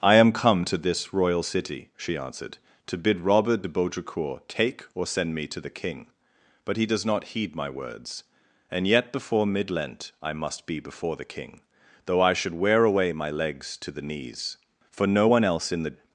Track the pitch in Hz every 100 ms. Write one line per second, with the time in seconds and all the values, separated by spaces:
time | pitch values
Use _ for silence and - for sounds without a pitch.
0 | 98 110 113 110 120 95 87 92 90 85
1 | - 98 90 87 82 92 - 67 - -
2 | - 80 65 - 64 - _ _ - 90
3 | 104 95 90 104 107 113 92 85 90 90
4 | 85 - 73 64 - - 117 - - 90
5 | 90 - 85 78 73 - 71 - 92 65
6 | 57 _ _ _ _ _ - 104 110 107
7 | 107 104 - 113 101 76 71 65 64 55
8 | - - _ _ _ _ _ 92 95 117
9 | 123 131 - 113 104 98 98 85 69 -
10 | - _ 78 78 76 - - 78 71 -
11 | 85 76 - - 62 - _ _ _ _
12 | - 90 92 90 98 82 101 110 113 98
13 | 90 78 76 76 80 67 - - - 71
14 | 71 76 62 55 - - _ _ _ -
15 | 98 101 110 117 104 85 - 85 80 64
16 | _